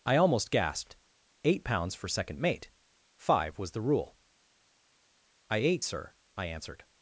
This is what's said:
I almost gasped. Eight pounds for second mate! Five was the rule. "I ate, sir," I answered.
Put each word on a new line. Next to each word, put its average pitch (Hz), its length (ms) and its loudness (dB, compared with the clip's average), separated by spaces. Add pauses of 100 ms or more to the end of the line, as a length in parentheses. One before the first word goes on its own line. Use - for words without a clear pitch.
I 123 100 4
almost 151 360 4
gasped. - 460 0 (460)
Eight 147 200 2
pounds 92 320 -2
for - 120 -10
second 82 320 -4
mate! - 320 -4 (460)
Five 80 420 0
was 95 120 -6
the 110 100 -6
rule. 117 360 0 (1300)
"I 107 80 -2
ate, 156 280 0
sir," - 320 -8 (220)
I 92 100 -6
answered. - 380 -10 (160)